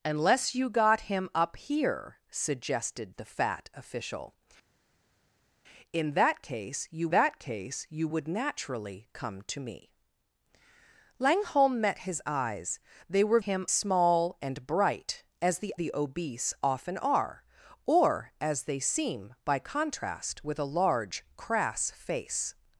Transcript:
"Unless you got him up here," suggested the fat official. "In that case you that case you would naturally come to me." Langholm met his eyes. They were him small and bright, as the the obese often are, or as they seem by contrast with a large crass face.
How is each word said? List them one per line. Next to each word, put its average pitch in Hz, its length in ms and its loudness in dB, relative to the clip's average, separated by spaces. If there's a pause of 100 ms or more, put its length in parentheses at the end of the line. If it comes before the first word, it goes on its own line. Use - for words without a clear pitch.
"Unless 156 520 2
you 254 160 0
got 220 300 6
him 190 340 -2
up 165 220 0
here," 180 600 -2 (140)
suggested 117 840 -4
the 110 80 -10
fat - 500 -2
official. 104 580 -8 (1600)
"In 151 220 0
that 302 280 4
case 113 480 -8
you 165 200 -2
that 208 300 4
case 110 500 -8
you 156 180 -2
would 151 200 -2
naturally 127 840 -6
come 98 300 -8
to - 160 -8
me." 120 360 -12 (1200)
Langholm 277 640 4
met 208 180 0
his 185 280 -6
eyes. 120 520 -2 (300)
They 196 140 4
were 214 160 4
him 190 280 -2
small 175 760 2
and 131 240 -6
bright, 151 600 0 (180)
as 180 160 2
the 202 180 -6
the 165 180 -2
obese 143 580 -4 (100)
often 135 360 0
are, 262 440 0 (440)
or 190 520 4
as 151 260 -2
they 139 140 -2
seem 135 540 -4 (100)
by 139 160 2
contrast - 840 -6
with 147 140 -4
a 139 140 -4
large 143 520 0 (120)
crass 175 520 -2
face. - 640 -6 (260)